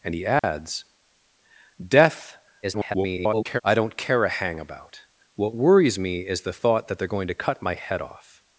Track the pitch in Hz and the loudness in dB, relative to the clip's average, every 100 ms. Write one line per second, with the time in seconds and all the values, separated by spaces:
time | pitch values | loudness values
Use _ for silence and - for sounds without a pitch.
0 | 85 85 92 135 101 76 80 - - _ | -4 -4 0 0 0 -4 -8 -12 -14 _
1 | _ _ _ _ _ - - - 90 131 | _ _ _ _ _ -20 -20 -18 4 6
2 | 160 - - - _ _ 101 104 - 95 | 6 4 -18 -20 _ _ -6 -4 -4 -2
3 | 95 90 90 110 117 123 98 110 110 - | -2 -2 -2 -2 -2 -2 2 2 2 -4
4 | - 123 101 - 95 82 76 71 - - | -2 0 2 -2 -6 -6 -12 -16 -18 -20
5 | _ _ _ - 104 113 147 196 147 98 | _ _ _ -4 -4 2 6 6 6 0
6 | 95 90 95 92 95 - 120 110 - 98 | -4 -4 -4 -4 -6 0 2 2 -2 -6
7 | 92 104 92 90 - 135 92 87 - 90 | -4 -2 -4 -4 -4 -4 -6 -6 -6 -6
8 | 69 - - - _ | -6 -14 -20 -20 _